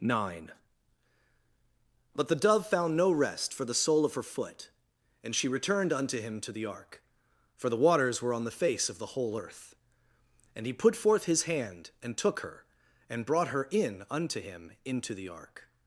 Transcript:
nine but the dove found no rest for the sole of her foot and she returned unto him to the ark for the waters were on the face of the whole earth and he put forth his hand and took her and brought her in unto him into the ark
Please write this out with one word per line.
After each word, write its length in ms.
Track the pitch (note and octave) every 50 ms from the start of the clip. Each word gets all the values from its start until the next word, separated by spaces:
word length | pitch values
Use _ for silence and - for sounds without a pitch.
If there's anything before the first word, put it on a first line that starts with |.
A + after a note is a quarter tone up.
| -
nine 480 | A#2 A#2+ A2 G#2 F#2 E2+ E2 D#2+ - - _ _ _ _ _ _ _ _ _ _ _ _ _ _ _ _ _ _ _ _ _ _ _ _ _ _ _ _ _ _ _ _
but 120 | - D3
the 80 | - E3
dove 300 | C#3+ - G#3 G#3+ G#3+ -
found 320 | - G3+ F3+ F3 E3 D#3+
no 140 | D#3+ F3+ F#3+
rest 420 | F3 D3 C3+ G#2 E2+ - - - -
for 120 | - C3+
the 100 | A#2+ A#2+
sole 280 | - - D#3+ D#3 D#3 D3+
of 120 | C#3+ -
her 80 | C3 A2+
foot 480 | - - - A2 E2+ - - - - _ _ _ _ _ _ _ _ _ _ -
and 120 | A#2 A2+
she 120 | - -
returned 460 | C3 B2+ C3+ - - G3+ G3+ F#3+ F3 D3+
unto 260 | C3+ C#3 B2+ C3 A#2
him 220 | G#2+ A#2 G#2+ G#2+
to 100 | - -
the 140 | G#2 A2 A2
ark 380 | G#2 G2 - - _ - - _ _ _ _ _ _ _ _ _ _ _
for 140 | - - B2+
the 80 | A#2
waters 420 | A2+ C3+ E3+ E3+ D3+ C3 B2 A#2 -
were 140 | B2 B2 A#2+
on 100 | A#2 A#2
the 140 | A2+ -
face 320 | - - - A#2 - -
of 100 | - G#2+
the 200 | - A2+ - -
whole 200 | C3+ B2 A2+ G#2
earth 380 | A2 F2+ D#2 - - - - - _ _ _ _ _ _ _ _ _ _ _ _ _ _ _ _
and 140 | A2+ A2
he 140 | B2+ B2 -
put 140 | - A3+ -
forth 280 | - - G#3+ G#3+ G#3 -
his 260 | F3+ E3 D#3+ - E3+
hand 400 | E3 D3 A#2+ G2+ F2+ E2+ D#2+ - _ _
and 160 | - A#2+ A2+
took 260 | - - G#2+ - -
her 220 | - E2+ - - - _ _ _ _ _ _ _ _ _
and 160 | A#2+ A#2+ A2+
brought 220 | A#2+ D3+ E3+ F3
her 200 | C3 B2+ C#3 C3 -
in 320 | - G#3+ F#3+ B2 G2 F#2 G2+
unto 320 | - C3+ D3+ E3+ D3+ - A2
him 340 | F#2 G2 F2+ E2+ E2+ F#2+ G#2 _ _
into 300 | C3 B2+ B2 - - A2
the 120 | F#2+ F#2+
ark 400 | F2+ E2+ E2 - - _ - - _ _ _ _